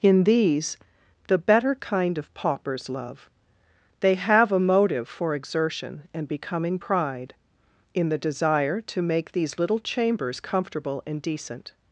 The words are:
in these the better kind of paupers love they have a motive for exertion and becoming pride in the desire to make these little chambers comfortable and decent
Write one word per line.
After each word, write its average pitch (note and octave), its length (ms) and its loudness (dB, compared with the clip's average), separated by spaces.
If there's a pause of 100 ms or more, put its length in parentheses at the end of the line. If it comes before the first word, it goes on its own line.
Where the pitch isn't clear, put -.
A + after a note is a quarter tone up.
in F#3+ 220 6
these F3+ 540 2 (500)
the F#3+ 100 4
better A#3 380 2
kind F3+ 420 -4
of D3 160 -12
paupers C#3 560 -4
love B2+ 400 -10 (720)
they F#3+ 160 4
have G#3 360 4
a F#3+ 80 4
motive F#3 480 2
for D#3+ 280 -4
exertion D3 800 -6
and D#3 140 -6
becoming E3+ 500 -4
pride C#3+ 560 -4 (600)
in E3+ 140 0
the D#3 100 0
desire D#3 640 0
to F#3 200 -4
make E3 300 -2
these E3 260 -2
little G#3 220 0
chambers A3+ 600 -2
comfortable D3+ 680 -4
and D3+ 140 -6
decent - 520 -8 (200)